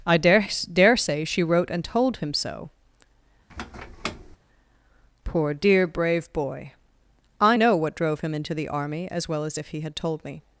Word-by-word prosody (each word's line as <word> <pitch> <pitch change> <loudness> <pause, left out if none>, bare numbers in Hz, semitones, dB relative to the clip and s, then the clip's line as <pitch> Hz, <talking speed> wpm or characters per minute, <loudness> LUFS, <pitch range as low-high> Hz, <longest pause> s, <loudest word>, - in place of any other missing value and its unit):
I 170 -1 +5
dare 185 +5 +6 0.2
dare 195 +8 +7
say 150 -7 -1
she 175 +2 0
wrote 170 +1 +1
and 175 -1 -4
told 240 +1 0
him 150 -2 -7
so? - - -4 2.5
Poor 150 -3 -2
dear, 190 +4 +4
brave 170 -1 -2
boy! 135 -3 -6 0.7
I 215 +3 +6
know 230 -1 +5
what 160 -3 -2
drove 155 -3 -2
him 160 -2 -5
into 150 +2 -6
the 155 -2 -6
Army 150 +5 -6
as 170 -1 -5
well 155 -2 -4
as 155 0 -6
if 155 - -9
he 155 - -9
had 155 -1 -10
told 160 -2 -5
me. 140 +2 -14
165 Hz, 170 wpm, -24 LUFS, 150-180 Hz, 2.5 s, dare